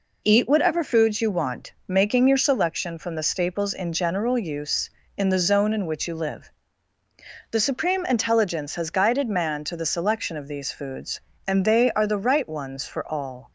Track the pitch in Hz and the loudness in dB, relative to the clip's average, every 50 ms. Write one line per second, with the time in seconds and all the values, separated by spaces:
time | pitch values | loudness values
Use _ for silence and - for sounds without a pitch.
0 | _ _ _ _ _ 214 214 240 - - 285 311 - - 311 349 311 - - 226 | _ _ _ _ _ 4 4 4 6 4 4 4 4 4 2 2 -2 2 4 4
1 | 220 220 214 - 233 214 185 175 147 127 123 - - - _ _ _ - 185 190 | 4 4 2 0 -2 0 0 0 -2 -2 -4 -6 -10 -18 _ _ _ 0 2 2
2 | 202 208 254 247 254 269 269 262 - - 269 226 175 165 - - - 175 165 165 | 2 4 4 4 4 4 4 4 2 0 2 2 2 0 0 -4 -6 -6 -8 -6
3 | - 175 165 156 151 - - - 175 180 175 202 202 202 196 - 180 170 160 - | -6 -6 -4 -2 -4 -4 -2 0 -2 -2 0 -2 -4 -4 -4 -4 -4 -4 -2 -2
4 | 180 170 175 196 214 240 254 247 202 165 147 147 147 - - - - - _ _ | -2 0 0 0 0 0 0 0 -2 -2 -4 -4 -4 -4 -4 -4 -6 -8 _ _
5 | _ _ _ - 202 190 185 185 175 170 202 202 208 214 220 214 190 160 156 151 | _ _ _ -2 0 2 2 2 2 2 2 4 4 2 0 -2 -2 -4 -4 -4
6 | - 170 165 160 165 147 117 - - - _ _ _ _ _ _ _ _ _ _ | -4 -6 -4 -4 -4 -4 -4 -8 -12 -20 _ _ _ _ _ _ _ _ _ _
7 | _ _ _ _ - - - - - _ - 220 - - 254 - - 359 381 381 | _ _ _ _ -20 -20 -20 -20 -14 _ -2 -2 0 0 -2 0 0 0 0 0
8 | 359 - 240 214 - 226 226 226 214 175 - 160 147 185 - 175 170 156 - 190 | 0 0 0 0 2 2 4 2 4 2 0 -4 -4 -4 -4 -6 -6 -2 0 2
9 | 196 220 247 269 277 226 202 180 170 156 151 147 151 - 175 165 165 - - 175 | 2 2 2 2 0 0 0 0 0 0 -2 -4 -6 -8 -6 -4 -4 -2 -2 0
10 | 170 202 220 220 - - 170 151 139 143 147 143 139 - - - 143 135 135 135 | 0 0 0 0 -4 -6 -6 -8 -6 -6 -8 -6 -6 -8 -8 -6 -8 -6 -6 -8
11 | 139 - - - _ _ _ _ _ - 190 196 185 214 220 233 240 247 - - | -8 -10 -10 -12 _ _ _ _ _ 0 0 2 4 4 4 4 4 2 2 0
12 | 214 202 214 202 190 247 277 302 - - 156 151 139 135 135 131 - - - 165 | 0 0 0 0 0 2 0 0 0 -2 -6 -6 -6 -6 -8 -8 -10 -6 -6 -6
13 | - - 156 147 139 131 127 127 123 - | -4 -4 -4 -4 -4 -6 -8 -12 -14 -18